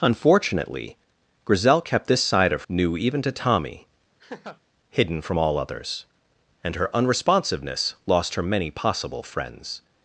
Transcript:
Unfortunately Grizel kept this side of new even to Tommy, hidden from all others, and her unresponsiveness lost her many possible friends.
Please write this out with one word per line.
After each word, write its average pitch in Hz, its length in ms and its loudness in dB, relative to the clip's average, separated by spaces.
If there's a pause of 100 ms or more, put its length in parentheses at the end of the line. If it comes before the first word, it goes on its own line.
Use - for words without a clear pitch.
Unfortunately 107 960 2 (480)
Grizel 117 360 4
kept - 260 -2
this 127 160 2
side 95 300 2
of - 140 -6
new 87 300 0
even 120 240 -2
to 135 100 -2
Tommy, 87 560 -2 (1000)
hidden 82 320 -2
from 87 180 -2
all 78 220 2
others, 65 460 -8 (580)
and 87 120 -4
her - 200 -4
unresponsiveness 120 1000 0 (120)
lost 90 280 2
her 90 80 -2
many 90 280 -2
possible 67 520 -4
friends. - 600 -10 (220)